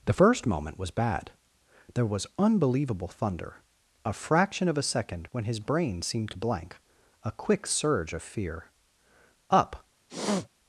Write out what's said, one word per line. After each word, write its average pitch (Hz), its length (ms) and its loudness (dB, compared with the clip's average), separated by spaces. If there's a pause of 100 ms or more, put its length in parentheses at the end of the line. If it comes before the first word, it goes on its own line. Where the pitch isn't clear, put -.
The 113 80 2
first 220 360 6
moment 78 320 -2
was 95 120 -4
bad. 113 400 -2 (640)
There 123 120 2
was 101 220 -2 (100)
unbelievable 139 680 2
thunder, - 500 -4 (480)
a 107 80 -2
fraction 180 560 2
of 151 80 0
a 143 60 0
second 90 480 -4
when 120 120 -4
his 110 160 -4
brain 123 420 -2
seemed 107 300 -4
to - 60 -12
blank, 92 400 -4 (460)
a 117 80 -2
quick - 360 -2
surge 104 460 0
of 82 100 -6
fear. 85 420 -6 (840)
Up. - 360 2 (840)